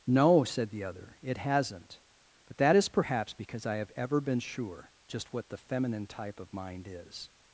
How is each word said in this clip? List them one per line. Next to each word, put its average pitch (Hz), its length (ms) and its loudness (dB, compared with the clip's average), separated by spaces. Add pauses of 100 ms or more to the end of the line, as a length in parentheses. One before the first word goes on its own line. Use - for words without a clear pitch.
"No," 143 360 8
said 117 280 -4
the 104 120 -8
other, 95 380 -10
"it 127 160 -6
hasn't, 135 600 -2 (460)
but - 120 -18
that 147 180 6
is 196 120 6
perhaps 127 460 -2
because 113 320 -10
I 107 100 -2
have 107 200 -6
ever 127 240 0
been 135 200 0
sure 101 520 -10 (160)
just - 260 -10
what 120 160 -8
the 104 80 -10
feminine 117 500 -4
type 104 320 -10
of 92 140 -14
mind 92 340 -10
is." - 420 -14 (240)